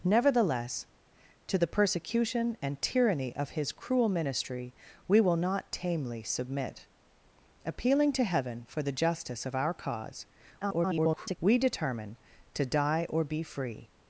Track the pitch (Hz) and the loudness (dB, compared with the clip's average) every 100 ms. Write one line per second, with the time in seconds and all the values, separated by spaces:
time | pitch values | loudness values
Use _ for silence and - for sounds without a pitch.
0 | 175 220 269 240 190 123 120 - - _ | 4 4 6 4 2 0 -4 -8 -10 _
1 | _ _ - _ - 185 170 - 202 175 | _ _ -20 _ -2 2 2 4 2 0
2 | - 233 233 233 233 226 139 143 - 254 | -2 0 0 0 -2 -2 -4 -4 0 2
3 | 240 156 131 123 143 156 143 - - 254 | 2 2 -2 -4 -4 -2 -4 -6 -2 0
4 | 226 180 147 127 - 123 123 - - - | 2 0 -2 -4 -6 -8 -8 -14 -20 -18
5 | - 214 190 170 180 196 - - 180 165 | 4 6 6 2 0 -2 -4 -6 -2 -2
6 | 127 117 104 - 127 139 123 - - _ | -4 -6 -6 -4 -2 -4 -4 -8 -20 _
7 | _ _ _ _ _ _ - - 247 285 | _ _ _ _ _ _ -8 -2 2 4
8 | 294 262 214 170 127 117 120 - 143 135 | 4 2 2 2 0 -8 -6 -4 -2 0
9 | 165 165 - 123 131 131 147 175 - 113 | 0 0 -6 -8 -4 -2 -2 -2 -6 -6
10 | 110 - - _ - - 202 170 180 165 | -8 -12 -18 _ -20 -6 -2 0 0 2
11 | 160 160 - 175 175 240 220 - 147 117 | 2 0 -4 0 4 4 2 0 -4 -4
12 | 107 107 - - - - 131 151 143 160 | -8 -12 -18 -20 -12 -4 0 2 2 0
13 | 170 160 147 156 160 - 131 107 110 _ | 0 -2 -2 -4 -6 -6 -6 -6 -14 _